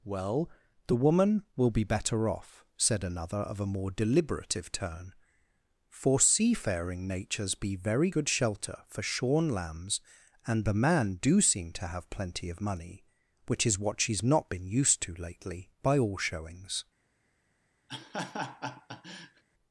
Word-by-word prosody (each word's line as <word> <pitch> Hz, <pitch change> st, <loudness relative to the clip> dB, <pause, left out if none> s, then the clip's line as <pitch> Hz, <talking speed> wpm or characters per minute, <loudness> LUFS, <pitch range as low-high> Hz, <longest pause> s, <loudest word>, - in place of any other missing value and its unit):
"Well, 100 Hz, -, -3 dB, 0.4 s
the -, -, +3 dB
woman 185 Hz, -, +4 dB
will 125 Hz, -2 st, +3 dB
be 110 Hz, 0 st, +1 dB
better 110 Hz, +1 st, 0 dB
off," 105 Hz, -, -7 dB
said -, -, +3 dB
another 90 Hz, +1 st, -6 dB
of 105 Hz, 0 st, -5 dB
a 100 Hz, -1 st, -3 dB
more 95 Hz, 0 st, -4 dB
deliberative 115 Hz, -, 0 dB
turn. 90 Hz, 0 st, -7 dB, 0.8 s
"For 135 Hz, 0 st, +1 dB
seafaring 95 Hz, -, +4 dB
natures 95 Hz, +1 st, -3 dB
be 100 Hz, -2 st, -5 dB
very 110 Hz, -, +1 dB
good 155 Hz, -6 st, -1 dB
shelter 110 Hz, -5 st, -1 dB
for -, -, -9 dB
shorn 155 Hz, +6 st, +1 dB
lambs, 90 Hz, -, -3 dB, 0.5 s
and 110 Hz, -2 st, 0 dB
the 110 Hz, -2 st, 0 dB
man 115 Hz, -, +3 dB
do 145 Hz, -, +4 dB
seem 90 Hz, -, +4 dB
to 95 Hz, -1 st, -8 dB
have 90 Hz, -2 st, -10 dB
plenty 90 Hz, -2 st, -7 dB
of 85 Hz, +2 st, -10 dB
money, 95 Hz, -2 st, -7 dB, 0.4 s
which -, -, +1 dB
is 105 Hz, -5 st, +4 dB
what 105 Hz, 0 st, -4 dB
she's 110 Hz, -5 st, +1 dB
not 150 Hz, +6 st, +3 dB
been 95 Hz, -2 st, -8 dB
used 130 Hz, +2 st, +5 dB
to 90 Hz, -2 st, -4 dB
lately, 90 Hz, +1 st, -12 dB
by 140 Hz, +1 st, +4 dB
all 105 Hz, -7 st, 0 dB
showings." 85 Hz, +5 st, -5 dB
105 Hz, 140 wpm, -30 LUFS, 90-125 Hz, 0.8 s, used